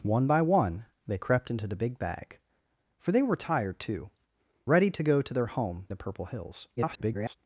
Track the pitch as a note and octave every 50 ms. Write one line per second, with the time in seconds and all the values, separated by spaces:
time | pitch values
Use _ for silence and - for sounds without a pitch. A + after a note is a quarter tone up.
0 | - G#2+ G#2+ A#2+ C3 C#3 D3+ D#3+ E3 D#3+ F#3+ F#3 A#2+ F2+ E2+ G2+ A2+ _ _ _
1 | _ - G#2 F#2+ - - B2+ B2 - - A#2+ A2 G#2+ G2+ G2+ F#2+ A2+ B2 B2+ -
2 | - F2 F2 - - _ - _ _ _ _ _ _ _ _ _ _ _ _ _
3 | _ - F#3 B3 C#4 B3 F#3 - - - E3 C3+ G#2+ F#2+ F2+ _ - - A2 F2+
4 | - - _ _ _ _ _ _ _ _ _ _ _ A#2+ D3+ F3+ G3 G3+ F3+ -
5 | D#3 D3+ C#3+ C#3+ C3+ - C3 B2+ A#2+ G#2+ - C3+ A#2 F#2+ F2+ F2 F#2 _ G2 -
6 | - G2+ G2 - F2+ F2+ - A2 E2+ - - - - _ _ - A#2 - - -
7 | - A2 G#2+ G2+ G#2 A#2 - _ _